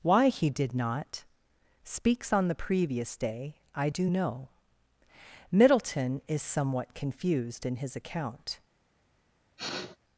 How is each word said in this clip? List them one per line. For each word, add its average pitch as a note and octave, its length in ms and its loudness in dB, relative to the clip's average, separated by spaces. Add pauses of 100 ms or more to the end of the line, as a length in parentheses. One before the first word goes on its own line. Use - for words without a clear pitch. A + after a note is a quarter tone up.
Why A3 280 6
he E3 200 2
did C3 240 -2
not B2 520 -4 (580)
speaks - 500 -2
on F#3+ 140 2
the E3 80 0
previous C#3 640 -2
day B2 400 -6 (200)
I D3 140 -2
do F3+ 220 -2
know. C#3+ 420 -2 (1000)
Middleton F3+ 760 4
is D3+ 140 -2
somewhat C3+ 520 -2
confused C3+ 720 -4
in B2 120 -2
his C3 180 -8
account. - 640 -8 (1600)